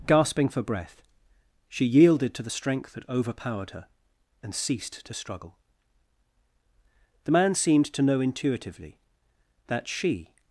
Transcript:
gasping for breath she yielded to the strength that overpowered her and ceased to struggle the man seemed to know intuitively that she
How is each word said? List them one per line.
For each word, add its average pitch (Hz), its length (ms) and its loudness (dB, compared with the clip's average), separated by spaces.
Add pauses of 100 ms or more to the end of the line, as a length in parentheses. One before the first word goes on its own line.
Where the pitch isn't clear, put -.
gasping 151 420 4
for - 140 -4
breath 95 400 -8 (640)
she - 160 -2
yielded 139 480 6
to 120 100 -10
the 113 80 -8
strength - 440 -6
that - 180 -16
overpowered 117 600 -4
her 82 140 -16 (560)
and 104 140 -10
ceased - 500 -6
to - 80 -16
struggle 92 460 -12 (1700)
the 147 60 0
man 180 240 4
seemed 151 320 4
to - 160 -2
know 135 180 2
intuitively 120 760 -4 (680)
that 120 220 -6
she 104 420 -4 (200)